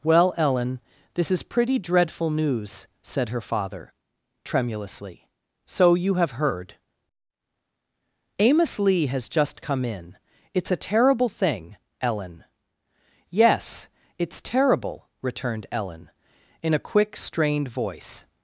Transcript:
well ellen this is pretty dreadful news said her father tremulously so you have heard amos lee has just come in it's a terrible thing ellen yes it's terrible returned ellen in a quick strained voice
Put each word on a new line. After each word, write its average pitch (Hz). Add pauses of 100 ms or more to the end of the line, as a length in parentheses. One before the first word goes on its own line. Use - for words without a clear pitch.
well 170
ellen 127 (340)
this 170
is 185
pretty 240
dreadful 175
news 143 (160)
said 117
her 120
father 98 (520)
tremulously 107 (380)
so 175
you 180
have 175
heard 113 (1600)
amos 285
lee 190
has 127
just -
come 131
in 90 (360)
it's -
a 170
terrible 247
thing 104 (240)
ellen 101 (880)
yes - (320)
it's -
terrible 151 (140)
returned 120
ellen 90 (500)
in 160
a -
quick 208
strained 147
voice 113 (200)